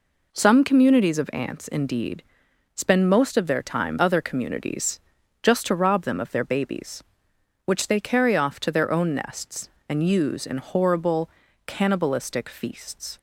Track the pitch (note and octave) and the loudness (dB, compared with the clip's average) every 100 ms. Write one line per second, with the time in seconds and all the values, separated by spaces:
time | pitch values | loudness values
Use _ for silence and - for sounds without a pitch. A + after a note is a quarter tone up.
0 | _ _ _ - - B3+ C#4 C4+ C4 C4 | _ _ _ 2 6 6 6 6 6 6
1 | F#3 D3+ C#3 C#3+ B2 D3 - D3+ C#3 B2 | 4 0 -4 -4 -6 -8 -8 -6 -2 -2
2 | G#2 - _ _ _ _ _ - - F#3 | -4 -8 _ _ _ _ _ -6 2 4
3 | F#3 G3+ C4+ A#3 E3 C3 - B2 F2 D#2 | 6 4 4 0 0 -4 -2 -4 -2 0
4 | F3 F3 - C3 - C2 - - - - | 2 2 -2 -6 -4 -6 -6 -6 -6 -8
5 | _ _ _ _ - A#3 - F3 F#3 G3+ | _ _ _ _ 0 2 0 0 2 0
6 | D#3 F2+ A#2 A#2+ - C3+ C3+ - - - | -2 -6 -4 -4 -2 -2 -4 -10 -12 -18
7 | - _ _ _ _ _ - F#3 - G#3 | -20 _ _ _ _ _ -4 -2 0 -2
8 | - B3 B3+ F#3 C#3+ - - D#3+ - D#3+ | 0 0 2 2 0 -4 -2 0 0 0
9 | F3 C#3 - - - - - _ - D3 | 0 -2 -6 -12 -14 -14 -16 _ -6 -2
10 | E3+ G3 C#3+ - - C3 - F#3 F#3 F3 | 0 2 0 -4 -8 -10 -4 -2 0 0
11 | E3+ D#3+ D#3+ _ _ _ - - G3 F#3+ | 0 -2 -4 _ _ _ -16 -2 0 2
12 | D#3 C3+ - B2 - - A#2+ - - - | 0 -2 -4 -8 -8 -10 -12 -10 -18 -16
13 | - - | -16 -14